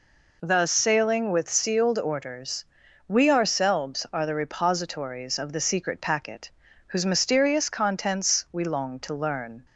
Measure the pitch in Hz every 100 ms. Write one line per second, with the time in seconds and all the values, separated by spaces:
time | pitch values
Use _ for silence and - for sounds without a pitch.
0 | _ _ _ _ 170 185 170 - 226 220
1 | 220 226 226 175 160 - 220 220 233 220
2 | 156 147 131 123 135 - - _ - _
3 | - 214 285 269 214 - 190 180 135 135
4 | - 165 156 151 151 - 175 175 175 -
5 | 135 127 127 131 147 151 - 185 - -
6 | - 151 - 110 - _ _ - _ 185
7 | 185 180 - 262 285 294 - - 208 190
8 | 202 190 190 - - 175 170 147 131 127
9 | - 147 156 139 117 117 -